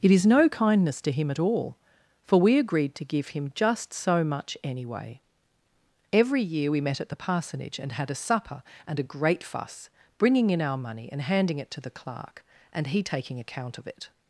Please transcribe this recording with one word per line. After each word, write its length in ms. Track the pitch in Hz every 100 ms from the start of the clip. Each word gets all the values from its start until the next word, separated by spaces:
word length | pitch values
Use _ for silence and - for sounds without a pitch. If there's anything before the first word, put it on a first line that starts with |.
It 80 | 202
is 140 | 190
no 240 | 202 254 320
kindness 540 | - 220 214 165 -
to 100 | 151
him 180 | 131 147
at 100 | 139
all, 360 | 180 220 135 - _ _ _ _ -
for 140 | 185
we 180 | 196 269
agreed 380 | 240 160 143 -
to 80 |
give 260 | 147 151 139
him 220 | 147 143
just 400 | - 220 233 -
so 300 | - - 170
much, 320 | 156 139 - -
anyway; 560 | 143 127 123 113 110 117 _ _ _ _ _ _ _ _ _
every 280 | 208 247 277
year 300 | 190 160 147
we 80 | 147
met 200 | 143 135
at 80 | -
the 60 | -
parsonage 640 | - 175 - 135 - -
and 120 | 143
had 180 | 117 135
a 60 | 139
supper 480 | - 226 - 131 - - -
and 100 | 143
a 60 |
great 420 | 135 139 156 175
fuss, 460 | - 117 113 - - _ _ _
bringing 320 | 233 262 220
in 120 | 170
our 160 | 151 135
money 320 | 120 113 117
and 100 | 139
handing 360 | 135 196 190 143
it 140 | -
to 100 | -
the 80 | 127
clerk, 560 | - - 117 - - _ _ _
and 160 | 175 135
he 140 | 185
taking 380 | 190 139 - 127
account 400 | 113 - 123 120
of 100 | 117
it. 220 | - - _